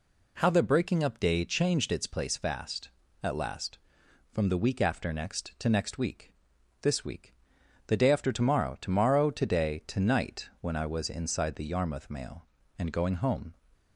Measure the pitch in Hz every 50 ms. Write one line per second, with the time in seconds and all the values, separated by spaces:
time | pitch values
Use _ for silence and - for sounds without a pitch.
0 | _ _ _ _ _ _ _ - - 180 170 185 123 92 139 165 175 - 180 165
1 | 151 135 - - - 85 85 85 85 - - - 170 180 180 151 - - 85 78
2 | - - - 90 71 65 - - - 82 69 64 - - - - - - _ _
3 | _ _ _ _ - 92 69 78 76 57 50 - - - - _ _ _ _ _
4 | _ _ _ _ _ _ _ - 104 95 92 87 95 127 127 - 101 85 80 -
5 | - 87 78 78 78 - - - - - - _ - 120 110 101 - - - -
6 | 127 98 - - - - _ _ _ _ _ _ _ _ _ _ - 147 143 -
7 | - - - - - - _ _ _ _ _ _ _ _ _ _ _ - 110 95
8 | 123 131 147 - - 135 113 - 123 127 147 131 80 65 67 - - - 92 98
9 | 107 123 139 143 147 151 143 - 135 - 92 85 80 78 76 78 _ - - 92
10 | 95 107 131 120 76 - - - - - _ _ - 87 80 78 78 78 80 80
11 | 76 - - 82 82 85 - - 78 80 73 - 78 76 85 92 92 82 73 69
12 | - - - 69 64 53 - 82 - _ _ _ _ _ _ - 90 82 - 85
13 | 87 92 92 85 110 135 104 67 71 82 - _ _ _ _ _ _ _ _